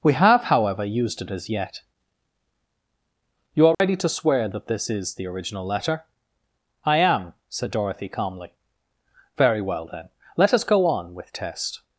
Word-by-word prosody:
We 150 -2 +6
have, 225 - +6
however, 105 -2 +2
used 115 +2 -3
it - - -9
as 95 -1 -8
yet." 100 -5 -5 1.7
"You 155 +1 +7
are 165 - +6
ready 190 +3 +2
to 180 -3 0
swear 135 -8 +1
that - - -9
this 115 0 -3
is 100 -5 -4
the 95 - -8
original 95 +1 -7
letter?" 160 +11 -3 0.8
"I 150 0 +4
am," 95 - +2
said - - -5
Dorothy 100 -2 -4
calmly. 95 -2 -7 0.8
"Very 125 -6 +4
well, 95 -5 -4
then, 80 - -13 0.3
let 200 +6 +5
us 240 -1 +4
go 205 -5 +4
on 90 - -2
with - - -15
test." - - -6
110 Hz, 160 wpm, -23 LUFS, -, 1.7 s, You